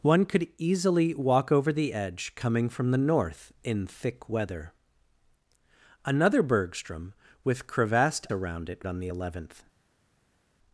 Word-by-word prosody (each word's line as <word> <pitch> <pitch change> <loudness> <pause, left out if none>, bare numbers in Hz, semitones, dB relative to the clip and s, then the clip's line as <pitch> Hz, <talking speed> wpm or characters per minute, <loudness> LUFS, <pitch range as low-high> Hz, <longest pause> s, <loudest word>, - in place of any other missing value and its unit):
One 165 +6 +6
could 195 -4 +1
easily 175 -1 +2
walk 130 -1 +2
over 150 +1 +5
the 150 -4 -1
edge 95 -4 -5
coming 120 -1 0
from 125 +1 -2
the 130 - +3
north 135 - 0
in 105 -5 -2
thick 120 +6 -7
weather." 95 -8 -5 1.3
Another 170 - +4
bergstrom, 90 - -2 0.3
with 130 0 -1
crevassed 120 +6 +2
around 90 -4 -5
it, 90 - -12
on 90 -1 -5
the 90 - -7
eleventh. 90 -2 -9
120 Hz, 130 wpm, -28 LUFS, 90-150 Hz, 1.3 s, One